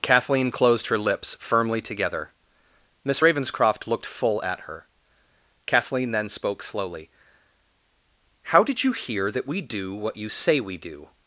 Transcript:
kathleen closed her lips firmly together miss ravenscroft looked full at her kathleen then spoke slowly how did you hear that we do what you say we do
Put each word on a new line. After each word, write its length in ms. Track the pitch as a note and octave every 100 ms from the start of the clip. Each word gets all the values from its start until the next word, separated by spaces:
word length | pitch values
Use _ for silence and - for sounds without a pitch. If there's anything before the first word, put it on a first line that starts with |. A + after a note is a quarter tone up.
kathleen 500 | - B2+ - C3+ B2+
closed 360 | - B2 A#2+ -
her 100 | A2
lips 380 | G#2 G2 - -
firmly 420 | - A#2 A2+ A2+
together 520 | - G#2 F2+ E2 D#2 _ _ _ _ _ _ _
miss 180 | C3+ C3+
ravenscroft 680 | D#3+ D3 B2+ - A#2 - -
looked 200 | A2+ -
full 360 | - A#2+ G#2
at 180 | F#2 F#2
her 260 | - D#2+ _ _ _ _ _ _ _ _ -
kathleen 460 | B2 - B2+ B2+
then 160 | A2 G#2+
spoke 340 | - G#2 G2+
slowly 480 | - G#2 F#2+ E2 D#2+ _ _ _ _ _ _ _ _ _ _ _ _ _
how 200 | - E3
did 220 | A3 A#3+
you 80 | C4
hear 380 | B3 - G#2 G2
that 160 | A#2 C3
we 140 | F3+
do 340 | C3+ G#2+ F#2+
what 220 | G2+ G#2+ -
you 120 | G#2+
say 320 | - - D3+
we 160 | G2 F2+
do 320 | F2 D2 - _